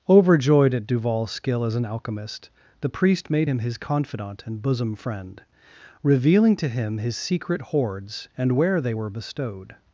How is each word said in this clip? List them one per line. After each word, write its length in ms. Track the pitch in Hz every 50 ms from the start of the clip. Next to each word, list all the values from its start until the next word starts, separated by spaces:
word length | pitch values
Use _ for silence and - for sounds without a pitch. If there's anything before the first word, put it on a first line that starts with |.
| _ -
Overjoyed 640 | 185 202 190 180 175 151 123 139 151 143 139 131 127
at 140 | 123 107
Duval's 440 | 107 127 117 110 120 113 113 113 107
skill 320 | - - - 131 120 120 120
as 120 | 113 110
an 100 | 120 120
alchemist, 640 | 104 107 113 _ - 107 104 107 113 - - - _ _ _ _ _ _ _
the 80 | - 135
priest 400 | - - 185 190 190 - - -
made 200 | 151 151 160
him 120 | 147 135 120
his 180 | 110 120 117
confidant 680 | - - - 147 147 143 - - 107 101 101 101 - -
and 160 | 113 110 107
bosom 320 | 107 135 131 117 123 113 107
friend, 480 | - - 127 110 98 95 92 95 - - _ _ _ _ _ - - - - _ _
revealing 520 | - 143 143 131 123 151 180 208 220 226 208
to 120 | - 165 135
him 300 | 110 127 113 107 110 107
his 180 | 107 120 113
secret 460 | - - - 185 175 - - 175 170
hoards, 640 | 131 - - 147 127 107 95 98 98 104 107 - - _ _
and 140 | - 127 127
where 280 | 127 131 160 185 196 175
they 140 | 127 123
were 180 | 113 110 110 104
bestowed. 640 | 98 113 - - - - 139 117 101 95 95 - - _ _ _